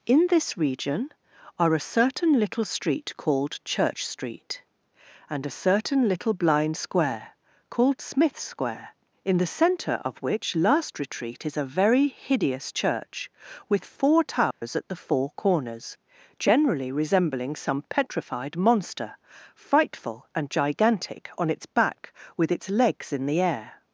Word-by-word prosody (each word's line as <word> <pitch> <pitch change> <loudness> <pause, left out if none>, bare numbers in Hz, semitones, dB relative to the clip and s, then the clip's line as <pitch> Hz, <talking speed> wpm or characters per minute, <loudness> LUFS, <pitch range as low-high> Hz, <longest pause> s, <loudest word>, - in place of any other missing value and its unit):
In 285 +9 +7
this 330 - +2
region 145 - -1 0.5
are 165 -2 +4
a - - +1
certain 265 - +3
little 220 +1 0
street 300 +7 -2
called 145 -1 -1
Church - - 0
Street, - - -8 0.7
and 145 -2 -4
a 145 - -6
certain 215 +6 +2
little 195 +4 0
blind 155 -4 +2
square, - - -1 0.4
called 255 +3 +2
Smith 295 +1 +1
Square, - - -6 0.3
in 190 -1 +3
the 180 -1 +1
centre 350 +2 +1
of - - -6
which 215 -4 -2
last 275 - +2
retreat 125 -1 -7
is 150 0 -4
a 145 - 0
very 215 - +4
hideous 240 - -2
church - - -2 0.4
with 205 -2 +1
four 315 +4 +3
towers 230 - -1
at - - -3
the 190 - -6
four 140 -4 -1
corners, 135 - -2 0.4
generally 145 - +3
resembling 150 -4 +1
some 140 -1 -3
petrified 150 - -3
monster, 205 +1 +1 0.4
frightful 135 - 0
and 150 -4 -3
gigantic, 195 +8 +1
on - - 0
its - - -3
back - - 0 0.2
with 165 +1 +2
its 180 +2 -3
legs 230 -5 +1
in 135 -1 -2
the 155 +5 +1
air. 150 -12 -2
180 Hz, 140 wpm, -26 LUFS, -, 0.7 s, In